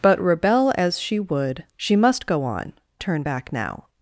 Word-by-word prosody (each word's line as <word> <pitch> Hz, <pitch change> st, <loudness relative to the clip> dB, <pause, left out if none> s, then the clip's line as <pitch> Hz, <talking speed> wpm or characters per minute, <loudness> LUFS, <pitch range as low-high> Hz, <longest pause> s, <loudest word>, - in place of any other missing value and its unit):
But 195 Hz, -1 st, +6 dB
rebel 210 Hz, +10 st, +3 dB
as 180 Hz, 0 st, +1 dB
she 210 Hz, +3 st, -2 dB
would, 145 Hz, -5 st, -3 dB
she 210 Hz, -, +2 dB
must 250 Hz, +4 st, +4 dB
go 160 Hz, -7 st, 0 dB
on. 125 Hz, -, -6 dB, 0.3 s
Turn 165 Hz, -6 st, -2 dB
back 140 Hz, -3 st, -6 dB
now. -, -, -6 dB
180 Hz, 180 wpm, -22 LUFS, 150-210 Hz, 0.3 s, But